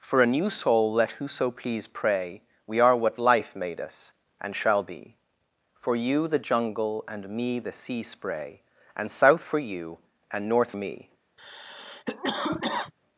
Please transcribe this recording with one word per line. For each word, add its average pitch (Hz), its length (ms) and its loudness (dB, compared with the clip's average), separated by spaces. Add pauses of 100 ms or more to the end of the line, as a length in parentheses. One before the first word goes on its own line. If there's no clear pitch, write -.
For 131 200 4
a 120 40 10
new 135 240 2
soul 113 420 2
let 113 220 2
whoso 139 380 -4
please 117 360 -6
pray, 95 540 -2 (240)
We 110 160 0
are 123 140 8
what 113 240 0
life 120 360 2
made 90 240 -4
us, - 320 -10 (300)
and 101 120 -8
shall 104 300 2
be. 82 320 -14 (600)
For 123 200 -2
you 135 320 0
the 156 120 0
jungle 110 680 -2
and 104 220 -10
me 123 300 -2
the 104 120 -6
sea 117 320 -8
spray, 78 580 -8 (360)
And 107 140 -4
south 143 300 6
for - 180 -2
you 87 400 -6 (320)
and 104 180 -4
north 117 240 4
me. 98 340 -8 (2000)